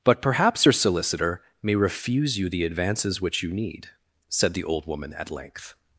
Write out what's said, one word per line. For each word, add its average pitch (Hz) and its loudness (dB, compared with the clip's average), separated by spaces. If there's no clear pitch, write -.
"But 120 6
perhaps 151 2
your 139 8
solicitor 87 0
may 104 0
refuse 120 0
you 92 -2
the 87 -2
advances 87 -2
which 90 -2
you 85 -4
need?" 101 -6
said 90 0
the 87 -4
old 80 -2
woman 73 -8
at 80 -10
length. - -14